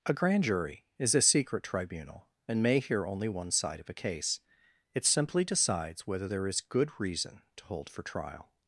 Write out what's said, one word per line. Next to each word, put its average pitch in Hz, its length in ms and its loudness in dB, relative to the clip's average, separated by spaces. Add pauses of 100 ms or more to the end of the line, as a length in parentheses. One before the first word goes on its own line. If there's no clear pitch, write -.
A 156 80 2
grand 190 280 2
jury 90 420 -2 (120)
is 123 160 2
a 139 80 6
secret - 400 4
tribunal, 87 640 -6 (220)
and 113 160 2
may 127 160 6
hear 107 260 0
only 98 240 -4
one 90 220 -6
side 80 280 0
of 80 80 -16
a 90 60 -12
case. - 460 -4 (560)
It 131 100 -2
simply 180 400 4
decides 85 640 0
whether 95 200 -2
there 98 220 -2
is 95 140 -2
good 143 400 0
reason 92 400 -4 (160)
to - 80 -18
hold 78 240 -8
for - 120 -10
trial. 73 520 -8 (140)